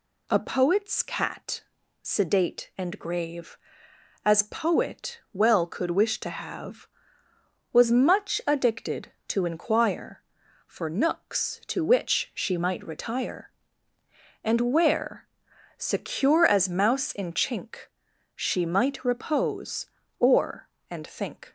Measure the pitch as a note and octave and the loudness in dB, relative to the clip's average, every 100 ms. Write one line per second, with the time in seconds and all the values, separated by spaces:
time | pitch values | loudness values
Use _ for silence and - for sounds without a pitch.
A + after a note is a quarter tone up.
0 | _ _ _ G#3 G#3+ C4 C4+ G4+ - - | _ _ _ 0 0 2 4 2 0 -6
1 | - - D3+ - - - _ _ _ _ | -6 -4 -4 -4 -10 -12 _ _ _ _
2 | - - F3 G3 F3+ - - - F3+ - | -6 -2 2 2 0 -4 -14 -8 -8 -8
3 | D#3 F3 E3 E3+ E3 - _ - - _ | -6 -6 -6 -10 -14 -20 _ -20 -20 _
4 | _ _ G#3+ G#3 - - D#4+ D#4 D#3+ - | _ _ 2 2 0 -4 0 2 0 -6
5 | - - _ F#3 A3 G#3 D3+ - F3 F3 | -12 -14 _ 0 4 4 2 -4 -2 2
6 | A3 - E3+ - D#3+ - - A3 - _ | 2 0 -6 -8 -10 -10 -10 -12 -20 _
7 | _ _ _ _ _ _ _ A#3+ A#3 A#3+ | _ _ _ _ _ _ _ 4 6 6
8 | C#4 G4+ - - - D4 B3 A3 - C#3 | 6 4 0 -4 0 2 2 0 -6 -6
9 | - _ - G3+ F3 E3 - A3+ A3+ E3+ | -8 _ -4 -2 -2 -4 0 2 2 0
10 | - - _ _ _ _ _ - D#3 E3+ | -8 -16 _ _ _ _ _ -6 -4 0
11 | D#4 - _ - - - - F#3+ D#3+ A#3+ | 0 -2 _ -6 -6 -10 -6 -4 2 2
12 | - - - - - F3 F3 F#3 - D3+ | 2 -4 -4 -8 -4 -2 -2 -4 -8 -10
13 | - B3 G#3 E2 - _ _ _ _ _ | -6 -4 -4 -8 -16 _ _ _ _ _
14 | _ _ _ _ A#3 A3+ A#3+ C#4+ E4+ E3+ | _ _ _ _ 0 2 2 4 4 2
15 | - - _ _ _ _ - _ - - | -4 -12 _ _ _ _ -20 _ -4 -4
16 | - - C4+ D#4+ E4+ G3+ F#3+ F3+ G#3 C4+ | -4 0 4 4 4 2 2 2 2 2
17 | - - F3+ - - A3+ - - - _ | -4 -6 -6 -4 -4 -4 -6 -18 -20 _
18 | _ _ _ - - F3+ E3 F3+ C4 C#4 | _ _ _ -8 -4 -2 0 2 0 0
19 | B3 B3 - D4 E3+ G#2 - - - _ | -2 -2 -2 0 0 -4 -8 -10 -12 _
20 | _ _ B3 A3+ - - - _ _ E3 | _ _ 4 4 2 -10 -18 _ _ -10
21 | D#3 - G3 - - | -10 -8 -8 -8 -18